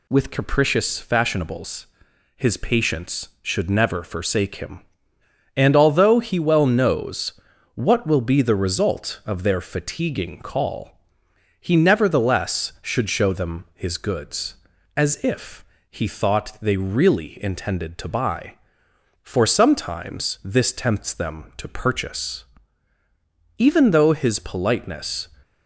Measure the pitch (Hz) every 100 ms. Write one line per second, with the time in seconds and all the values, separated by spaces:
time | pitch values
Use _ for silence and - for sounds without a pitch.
0 | _ 135 - - - - 139 120 - -
1 | - 117 120 98 80 87 - - - _
2 | _ _ _ _ 123 - - 117 - 80
3 | 87 - - _ - - 87 101 113 90
4 | 82 85 - 110 98 - - 92 _ _
5 | _ _ _ _ _ - 139 147 151 147
6 | 208 233 - 180 156 156 139 120 123 82
7 | 85 - - - _ _ _ - 135 233
8 | 160 147 117 139 120 101 95 101 196 -
9 | - - - 92 101 90 - 90 - -
10 | 170 127 87 - - 139 143 - - _
11 | _ _ _ _ _ _ - 170 170 208
12 | 208 156 117 113 85 - - - - -
13 | 107 - 101 92 85 82 - _ 92 87
14 | 107 85 73 - - - _ _ _ -
15 | 147 - 254 - - - - _ _ -
16 | 110 - 101 104 - - 107 98 95 107
17 | 185 107 76 - 101 90 - 92 82 82
18 | 87 113 123 82 - _ _ _ _ _
19 | _ _ - 127 110 - 247 294 - 85
20 | 82 80 - - 95 117 120 - 123 104
21 | - - 82 78 - - - - - -
22 | - - - - - _ _ _ _ _
23 | _ _ _ _ _ _ 254 320 254 160
24 | 151 151 127 104 - 95 98 120 - 73
25 | - - - - _ _